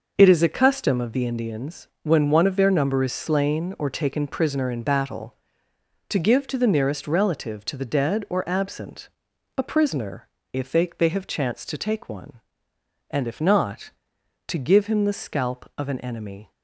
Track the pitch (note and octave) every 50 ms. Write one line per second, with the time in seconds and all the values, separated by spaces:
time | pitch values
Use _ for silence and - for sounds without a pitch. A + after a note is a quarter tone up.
0 | _ _ _ - G3 F#3 F3+ D3+ E3 E3 - - B3 C4+ C4+ - - D#3+ C3 B2
1 | B2 A#2 A2 C3 B2 A#2+ A#2+ A#2 A#2 A2+ A2 A2 B2+ D#3+ - - - _ _ _
2 | _ D3+ D#3+ D#3 D3 D3 D3 D#3+ F3 G3 F#3 F#3+ G3 G3 G3 E3+ C#3 C#3 C3+ C3+
3 | C3 C3 - - - - D#3 D3 C#3+ D3 D3+ D#3 E3+ F3+ F#3+ - D3+ C#3 - -
4 | D#3+ C#3+ - D3+ D3 C#3 - - E3+ D3+ C3+ C3+ C3 B2+ A#2+ A#2+ A2+ C#3+ C#3+ C#3
5 | C3+ C3+ A2 G#2 G#2+ A#2 _ _ _ _ _ _ _ _ _ _ _ _ _ _
6 | _ _ - F#3+ D#3 G3+ B3 C#4 C#4 - - A#3+ B3 A3+ F3+ C#3+ C3+ C3+ D3 -
7 | - D3 D3+ F#3 G#3 G#3 D#3 - - A#2 G#2+ G#2 - - - B2 C3 A#2 D3 C#3
8 | C#3 D3+ F#3+ A3 G#3+ _ - F3+ - - F3+ F#3+ G3 F#3+ - - G#2 - - -
9 | - - _ _ _ _ _ _ _ _ _ - B3+ - - D#4 D#4 C4+ - C3+
10 | A2 G2 G2 A#2+ _ _ _ _ _ _ - C3 B2+ - - E3 F3+ F3 - -
11 | E3+ E3 D#3+ G3 F#3 - - - C#3 B2+ - - - - - - - G#3 A3 G#3+
12 | - - G#2+ F#2+ - - - A2+ _ _ _ _ _ _ _ _ _ _ _ _
13 | _ _ - C#3+ B2+ A#2 - - D3+ F3+ G#3 F#3+ B2+ G2+ G#2 - - - _ _
14 | _ _ _ _ _ _ _ _ _ - - D3 B2+ C3 F#3+ G#3 G3+ G3+ A3 G#3+
15 | G3+ G3+ G3+ - - - - D3 B2+ B2 C3 - - - _ - C#3+ C3+ C3+ -
16 | - B2 A#2 A2+ G#2+ G2+ G2 G2+ G#2 _ _ _